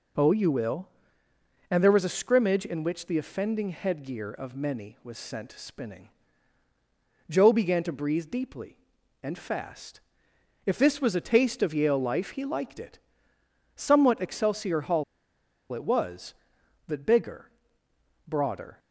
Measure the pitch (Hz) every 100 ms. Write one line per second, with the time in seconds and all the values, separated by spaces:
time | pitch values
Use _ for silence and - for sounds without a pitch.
0 | _ - 147 220 185 131 113 147 190 _
1 | _ _ _ _ _ _ _ 180 196 202
2 | 175 - - 254 208 196 - 165 156 180
3 | - 160 143 - 208 220 202 160 190 165
4 | 135 117 104 - 131 131 147 123 101 -
5 | 123 113 - 123 - - - - 117 92
6 | - _ _ _ _ _ _ _ _ _
7 | _ _ - 160 208 233 175 175 170 135
8 | 147 156 156 247 262 135 92 - _ _
9 | _ _ - 175 - 180 - - - -
10 | _ _ _ _ _ _ - - 285 -
11 | 254 175 - 226 262 - 185 156 151 139
12 | 123 139 190 - 269 277 285 - 90 -
13 | _ _ _ _ _ _ _ - - 294
14 | 269 226 180 - 214 202 202 160 135 165
15 | 143 _ _ _ _ _ _ 120 147 247
16 | 98 90 - _ _ _ _ _ - 147
17 | 143 233 160 78 - _ _ _ _ _
18 | _ _ - 151 139 95 - - _